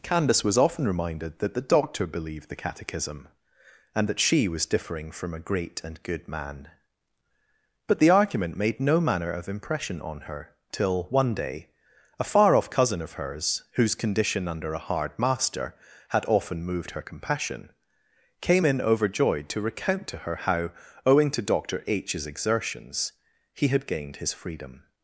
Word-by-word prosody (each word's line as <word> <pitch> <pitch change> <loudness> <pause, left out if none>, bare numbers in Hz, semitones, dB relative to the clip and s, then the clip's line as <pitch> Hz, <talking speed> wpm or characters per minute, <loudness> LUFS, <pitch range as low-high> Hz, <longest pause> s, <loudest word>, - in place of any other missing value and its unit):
Candace 160 -10 +4
was 105 -1 +3
often 165 -5 +4
reminded 80 -3 -4
that 105 - -2
the 125 - -2
Doctor 130 - +2
believed 80 -2 -8
the - - -8
Catechism, 75 -1 -6 0.7
and 105 -1 +2
that 105 - -3
she 160 -10 +5
was 80 -2 0
differing 80 -1 -3
from 85 +1 -7
a 80 - -8
great 85 0 -4
and 80 0 -11
good 85 -2 -6
man; 70 -2 -9 1.2
but - - +2
the 155 - +9
argument 185 - +4
made 110 +3 0
no 145 +5 +4
manner 90 - 0
of 85 0 -7
impression 100 - -4
on 75 -1 -9
her, - - -11 0.2
till, 90 -2 0
one 135 -3 +3
day, - - -6 0.5
a - - -1
far 210 -1 +7
off - - +4
cousin 125 -8 +2
of 80 - -8
hers, - - -2
whose 110 -4 +4
condition 105 -4 0
under 80 -2 -5
a 80 - -6
hard - - -2
master 130 +1 0 0.3
had - - +1
often 85 -2 +1
moved 90 -1 -4
her - - -8
compassion, - - -4 0.7
came 180 0 +5
in 135 -4 +4
overjoyed 105 -10 +2
to 105 - -2
recount 190 - -2
to - - -7
her 85 0 -5
how, 85 -3 -1 0.3
owing 145 +2 +7
to 135 -4 -2
Doctor 100 - -1
H.'s 75 - -2
exertions, 110 +10 -2 0.4
he 145 - +2
had 135 +1 +1
gained 70 -2 -5
his - - -1
freedom. 70 -6 -11
100 Hz, 165 wpm, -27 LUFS, 80-130 Hz, 1.2 s, the